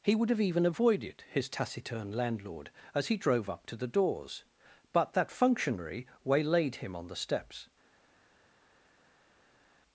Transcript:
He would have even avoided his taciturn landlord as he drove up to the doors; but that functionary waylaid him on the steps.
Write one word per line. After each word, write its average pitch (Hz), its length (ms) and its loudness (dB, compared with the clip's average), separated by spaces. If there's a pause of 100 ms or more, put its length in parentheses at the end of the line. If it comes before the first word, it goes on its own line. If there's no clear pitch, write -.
He 214 120 4
would 220 140 2
have 220 120 2
even 175 240 2
avoided 175 640 2
his 131 180 0
taciturn - 600 -6
landlord 101 600 -4 (220)
as 143 140 -2
he 220 100 0
drove 120 320 2
up 87 180 -8
to - 80 -10
the 117 120 -4
doors; 120 580 0 (480)
but 170 200 2
that 175 180 0
functionary 113 760 0 (180)
waylaid 151 520 2
him 95 180 -8
on 87 140 -8
the 87 80 -10
steps. - 540 -6 (2250)